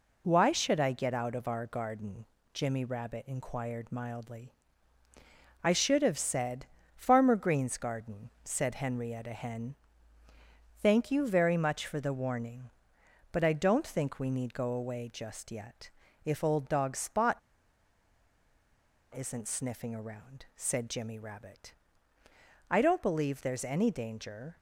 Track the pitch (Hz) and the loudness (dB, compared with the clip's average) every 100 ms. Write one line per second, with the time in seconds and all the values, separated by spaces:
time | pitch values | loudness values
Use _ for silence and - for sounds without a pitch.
0 | _ _ 180 170 226 339 - 180 135 123 | _ _ 4 6 6 4 2 2 2 2
1 | 131 120 120 123 120 117 117 123 113 107 | 0 0 -2 -4 -4 -4 -4 -6 -6 -6
2 | 104 92 110 _ _ - 139 135 123 120 | -10 -10 -16 _ _ -2 0 0 -2 -4
3 | 117 117 127 131 - 123 117 117 113 123 | -4 -8 -8 -8 -6 -6 -4 -6 -6 -6
4 | 120 120 113 117 127 _ _ _ _ _ | -6 -8 -10 -14 -16 _ _ _ _ _
5 | _ - - - - _ 170 180 - 285 | _ -20 -20 -20 -20 _ 0 2 4 4
6 | 285 156 - 135 123 127 - - _ - | 4 2 -2 -2 -2 -6 -12 -20 _ -8
7 | - 254 262 220 180 147 127 - 120 113 | 6 8 8 6 4 2 2 -2 -4 -6
8 | 113 104 117 _ - - 131 117 135 123 | -8 -14 -16 _ -8 -2 -2 0 -2 -2
9 | 117 113 117 110 117 113 117 139 _ _ | -4 -6 -8 -8 -8 -6 -8 -10 _ _
10 | - - - - - - - - 214 220 | -20 -20 -20 -20 -20 -20 -20 2 6 6
11 | - 277 277 185 170 170 156 151 - 156 | 4 0 4 6 6 4 2 0 -4 -4
12 | 143 135 127 123 117 120 123 _ _ _ | -2 -2 -2 -2 -6 -10 -18 _ _ _
13 | _ _ - 175 160 151 185 240 - - | _ _ -6 2 2 4 4 4 2 -2
14 | 143 - 131 131 123 - 123 123 123 123 | -2 -2 -2 -2 -2 -4 -2 -2 -4 -6
15 | 120 - 110 - - 113 107 - - _ | -8 -10 -10 -12 -12 -12 -12 -18 -20 _
16 | _ _ - 147 160 151 135 147 135 131 | _ _ -4 0 2 0 2 0 0 -4
17 | - 208 233 - _ _ _ _ _ _ | -4 2 2 0 _ _ _ _ _ _
18 | _ _ _ _ _ _ _ _ _ _ | _ _ _ _ _ _ _ _ _ _
19 | _ 131 131 123 107 - 127 117 120 113 | _ -10 -8 -8 -6 -6 -6 -6 -8 -8
20 | 110 107 120 135 - - - 131 117 127 | -10 -12 -18 -20 -20 -8 -4 -4 -4 -6
21 | 113 110 107 101 98 - - _ _ _ | -6 -10 -12 -14 -16 -20 -20 _ _ _
22 | _ _ - _ - _ _ 180 294 359 | _ _ -20 _ -20 _ _ 4 4 4
23 | 202 160 143 135 135 127 123 147 233 156 | 2 2 0 0 -2 -4 -2 2 2 0
24 | 113 110 - 104 143 - | -6 -8 -12 -12 -14 -14